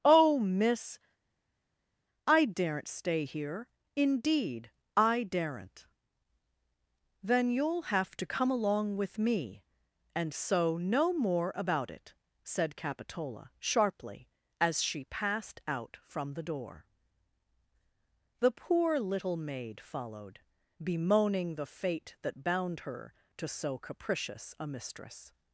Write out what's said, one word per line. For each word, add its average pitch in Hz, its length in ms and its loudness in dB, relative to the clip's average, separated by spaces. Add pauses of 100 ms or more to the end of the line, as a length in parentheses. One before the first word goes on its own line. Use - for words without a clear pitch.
"Oh, 311 360 10
Miss, 208 580 0 (1300)
I 311 180 8
daren't 170 420 -2
stay 165 380 -2
here, 151 460 -8 (240)
indeed 269 760 0 (240)
I 226 280 4
daren't!" 156 640 -6 (1400)
"Then 247 260 2
you'll 302 400 0
have 190 280 0
to 175 100 -4
come 254 240 0
along 208 460 0
with 196 200 -4
me, 175 460 0 (520)
and 165 200 -2
so 170 420 2
no 233 340 2
more 185 440 0
about 165 340 -2
it," - 240 -16 (300)
said 160 320 -2
Capitola, 139 840 -8
sharply, 135 720 0 (320)
as 165 220 2
she 139 220 -4
passed - 600 -6
out 127 360 -6
from 143 320 -6
the 165 80 -6
door. 127 460 -8 (1500)
The 247 100 6
poor 330 480 2
little 190 380 -2
maid 131 420 -6
followed, 107 600 -10 (400)
bemoaning 180 720 2
the 147 140 -6
fate - 560 -4
that - 200 -6
bound 180 360 -2
her 120 340 -10 (240)
to 160 100 -6
so 135 300 -6
capricious - 800 -6
a 156 80 -8
mistress. - 680 -12 (200)